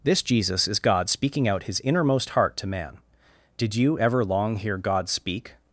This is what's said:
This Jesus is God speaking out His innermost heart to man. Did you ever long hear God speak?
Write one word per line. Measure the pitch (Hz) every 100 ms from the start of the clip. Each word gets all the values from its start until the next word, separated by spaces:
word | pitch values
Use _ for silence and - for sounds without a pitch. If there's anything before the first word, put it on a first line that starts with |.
This | 139 190
Jesus | - 120 95 92 -
is | 104
God | 120 92 90
speaking | - 139 147 117
out | 98
His | - 95
innermost | 127 175 147 135 -
heart | - 92 -
to | 98
man. | 95 76 - _ _ _ _ _ -
Did | 113
you | 110 135 160
ever | 117 123
long | 98 95 107
hear | 107 104 95
God | 95 95 92
speak? | - - 87 - - _